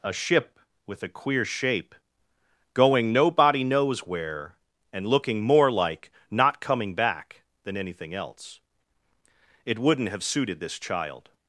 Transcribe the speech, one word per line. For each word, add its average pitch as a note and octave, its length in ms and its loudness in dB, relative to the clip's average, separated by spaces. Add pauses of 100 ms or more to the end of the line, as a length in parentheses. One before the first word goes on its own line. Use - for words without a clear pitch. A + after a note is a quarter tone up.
A G2 100 -4
ship - 440 0 (300)
with G2+ 160 -10
a F#2+ 60 -8
queer C3+ 360 -4
shape, - 480 -4 (800)
going B2+ 400 4
nobody C#3+ 500 4
knows C3+ 360 0
where, D#2+ 560 -8 (360)
and G2 140 -8
looking A#2 380 0
more C#3 260 6
like F2 400 -2 (220)
not C3 280 2
coming G#2+ 360 -2
back G2 480 -4 (220)
than G2 120 -8
anything F2 340 -10
else, - 500 -12 (1040)
it A2+ 140 -2
wouldn't C3 320 0
have G2+ 140 -8
suited G2+ 380 -4
this E2 200 -10
child." D2+ 520 -8 (160)